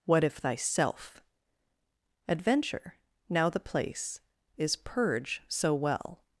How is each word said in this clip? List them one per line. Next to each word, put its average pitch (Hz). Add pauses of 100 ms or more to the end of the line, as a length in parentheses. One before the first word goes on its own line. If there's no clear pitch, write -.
"What 165
if 151
thyself - (1040)
adventure, 180 (340)
now 165
the -
place - (360)
"Is 156
purge -
so -
well? 147 (160)